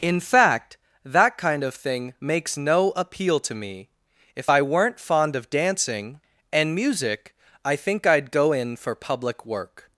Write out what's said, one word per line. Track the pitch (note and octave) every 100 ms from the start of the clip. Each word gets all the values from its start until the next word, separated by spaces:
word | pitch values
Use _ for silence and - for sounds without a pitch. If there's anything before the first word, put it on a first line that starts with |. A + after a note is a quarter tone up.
"In | E3+ F3
fact, | - B3+ G#3+ A2+ _ - _ _
that | C#3 D3+ G3+ -
kind | F3 D3
of | C3+
thing | - C#3 B2+ B2 -
makes | C#3 E3 - D3
no | C#3+ E3+ F#3+
appeal | F#3 F3+ - F#3 D3+
to | -
me. | A2 G2+ F#2+ - _ _ _ _
If | - C3
I | C#3+
weren't | C#3 E3 A3+ -
fond | - D#3+ D3+
of | C3+ A2+
dancing, | C#3+ F3+ F#3+ - G#2+ G#2 C#3+ _ _ _
and | D#3 D#3
music, | E3+ C4+ G3+ B2+ G#2+ - _ _ _
I | C#3
think | C#3+ - G#3 F#3
I'd | D3+ C3+
go | D3+ D3+
in | C#3 A#2+ A#2+
for | -
public | A2+ - B2+ B2 -
work." | A2+ G#2 F2 - -